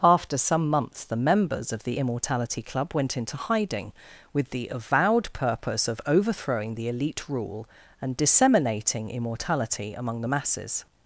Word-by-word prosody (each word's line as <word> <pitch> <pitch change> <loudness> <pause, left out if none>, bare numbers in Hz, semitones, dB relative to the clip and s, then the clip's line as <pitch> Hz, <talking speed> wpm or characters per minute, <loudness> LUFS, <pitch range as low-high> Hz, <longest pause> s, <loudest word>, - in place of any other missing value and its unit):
After 170 -4 +6
some 160 +4 +2
months 150 -1 -1
the 115 - -5
members 155 - +2
of 115 -1 -6
the 125 +1 -3
Immortality 120 -2 -1
Club 130 +6 -5
went 135 -5 -1
into 120 +4 -5
hiding, 215 +2 -2 0.4
with 145 -4 -1
the 125 -2 -5
avowed 195 - +2
purpose 115 -4 -1
of 115 0 -3
overthrowing 145 - +1
the 115 +1 -6
Elite 140 +6 -4
Rule 110 -5 -6 0.3
and 130 -1 -4
disseminating 120 - +5
immortality 115 -3 -3
among 115 -1 -5
the 115 - -3
masses. 140 +2 -1
125 Hz, 145 wpm, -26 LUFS, 115-150 Hz, 0.4 s, After